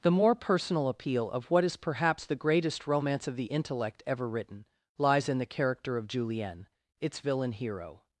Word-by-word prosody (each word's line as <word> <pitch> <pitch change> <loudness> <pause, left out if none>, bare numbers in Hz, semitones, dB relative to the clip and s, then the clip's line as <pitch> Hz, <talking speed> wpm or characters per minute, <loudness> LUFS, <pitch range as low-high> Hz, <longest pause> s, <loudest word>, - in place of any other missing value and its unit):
The 175 - +7
more 210 +6 +7
personal 180 - +1
appeal 125 -2 -1
of 125 +3 -6
what 175 +1 +7
is 180 -2 0
perhaps 160 0 +1
the 150 - -1
greatest 155 +2 +1
romance 145 0 +1
of 140 - -4
the 130 0 -3
intellect 130 -5 -3
ever 125 -2 -2
written 110 -2 -7 0.3
lies 140 0 +4
in 135 - +2
the 125 - -1
character 130 -1 -1
of 115 -3 -4
Julien, 110 -6 -4 0.3
its 155 -1 -4
villain 130 -3 -1
hero. 105 -6 -8
135 Hz, 185 wpm, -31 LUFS, 120-155 Hz, 0.3 s, The